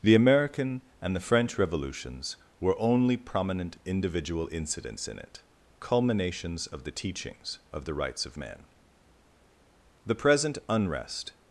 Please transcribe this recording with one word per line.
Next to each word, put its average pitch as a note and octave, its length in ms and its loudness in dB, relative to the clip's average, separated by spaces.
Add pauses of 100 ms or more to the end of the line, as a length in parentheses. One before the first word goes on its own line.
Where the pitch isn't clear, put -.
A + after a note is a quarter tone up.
The A2 120 10
American C3 640 4 (180)
and F#2 160 -2
the F2+ 120 -6
French A#2+ 320 2
revolutions C#2 760 -4 (240)
were F#2 200 2
only B2 380 4
prominent F#2 680 -4
individual F2 640 -2
incidents D2+ 560 -8
in G#1 120 -10
it, - 240 -18 (380)
culminations G2 840 0
of C#2 180 -12
the D2 60 -6
teachings - 680 -10 (140)
of D2+ 100 -8
the D2+ 100 -6
Rights C#2 320 -4
of - 140 -12
Man. A#1 300 -12 (1400)
The A2 100 2
present C#3+ 440 4 (100)
unrest F#2+ 640 -2 (180)